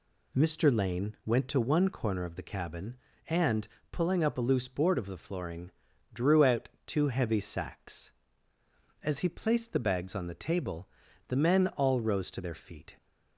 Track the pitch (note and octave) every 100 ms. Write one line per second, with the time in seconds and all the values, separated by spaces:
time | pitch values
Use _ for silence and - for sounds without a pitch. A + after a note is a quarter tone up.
0 | _ _ _ B2+ D#3+ - D3+ A2+ F#2+ F2+
1 | G2+ - - B2 C3 C3+ A#2 D#3+ F#3+ -
2 | A2 F#2 F2 E2+ - G2+ E2+ E2+ G2+ B2
3 | _ _ - E3+ D#3 A2 - - _ -
4 | E3+ F#3 D#3 C3 A#2+ C3 B2+ - E3+ D#3+
5 | G2 F2+ - F#2+ F2 E2+ F2 _ _ _
6 | _ - C3 D#3 C3+ A#2+ - _ - D3+
7 | D3 B2 A#2 A2 - - - - - -
8 | - _ _ _ _ _ _ _ _ _
9 | D#3 C#3+ F3 - A3 A#3 - C#3+ G#2+ F#2
10 | F#2 G2 F2 E2+ - F3 B2 E2 - _
11 | - _ _ C3 D#3+ F#3+ F#3 - C3+ B2+
12 | A2 G2+ F#2 - F2 D#2+ - D#2 - -
13 | _ _ _